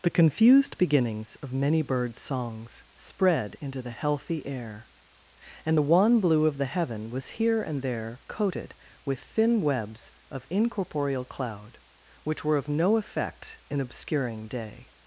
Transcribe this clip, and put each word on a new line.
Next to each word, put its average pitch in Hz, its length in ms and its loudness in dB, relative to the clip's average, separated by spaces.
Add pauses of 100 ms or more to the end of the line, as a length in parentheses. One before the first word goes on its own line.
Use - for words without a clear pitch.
The 175 200 4
confused 240 560 6
beginnings 123 640 2
of 123 100 -8
many 143 300 2
birds' 123 360 -2
songs 117 720 -6
spread 160 680 0
into 135 220 -6
the 120 80 -8
healthy 147 560 -2
air, 113 440 -8 (760)
and 160 120 4
the 151 60 4
wan 196 380 4
blue 160 260 4
of 147 100 0
the 135 140 -2
heaven 120 400 -4
was 127 300 -8
here 226 240 2
and 147 180 -4
there 117 460 -4
coated - 480 -4 (280)
with 135 140 -2
thin 226 420 2
webs 117 520 -2 (180)
of 135 200 -10
incorporeal 151 760 -2
cloud 110 560 -8 (420)
which - 220 -4
were 151 120 2
of 139 120 -2
no 165 280 2
effect - 640 -6 (120)
in 143 100 0
obscuring 123 680 -4
day. 110 460 -10 (140)